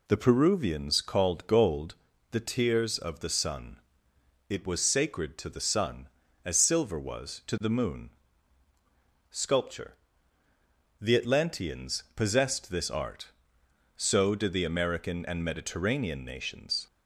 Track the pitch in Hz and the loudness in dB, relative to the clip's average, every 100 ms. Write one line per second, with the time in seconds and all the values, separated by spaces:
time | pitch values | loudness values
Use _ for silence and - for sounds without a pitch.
0 | _ 104 127 123 160 196 110 76 71 - | _ 4 6 6 6 4 0 -2 0 -2
1 | - 101 95 85 - 113 104 73 80 - | 2 2 2 0 4 6 6 2 -6 -12
2 | _ _ _ 113 110 - 120 117 113 - | _ _ _ -6 -4 0 2 2 0 -4
3 | 85 80 85 - 82 69 60 53 _ _ | -6 -8 -4 -2 -2 -6 -12 -18 _ _
4 | _ _ _ _ _ 98 92 87 - 135 | _ _ _ _ _ -6 -2 0 2 2
5 | 156 - 78 - 80 69 - 107 80 64 | 0 -2 -6 -6 -12 -6 -2 0 -2 -6
6 | 65 _ _ _ 90 87 - 165 131 80 | -16 _ _ _ 0 2 4 2 0 -4
7 | 65 60 67 - - 117 107 120 107 64 | -6 -10 -10 -12 -6 -2 0 0 0 -4
8 | 58 _ _ _ _ _ _ _ _ _ | -14 _ _ _ _ _ _ _ _ _
9 | _ _ _ - - 135 - - - _ | _ _ _ -8 2 2 2 -14 -16 _
10 | _ _ _ _ _ _ _ _ _ _ | _ _ _ _ _ _ _ _ _ _
11 | 101 120 117 135 170 - 85 64 64 - | 2 2 4 2 2 -4 -6 -6 -8 -8
12 | - - 107 120 135 - - 87 - 76 | -8 -2 2 2 2 -2 -4 -6 -4 -4
13 | 62 - - _ _ _ _ _ _ - | -6 -10 -18 _ _ _ _ _ _ -6
14 | - 107 98 104 104 90 85 85 87 85 | 2 4 4 2 0 0 0 2 0 0
15 | - 87 - 87 85 78 - 90 95 143 | -4 -6 -4 -2 -2 -4 -6 -2 0 0
16 | 101 69 64 64 - - - - - _ | -2 -6 -8 -8 -10 -10 -6 -6 -6 _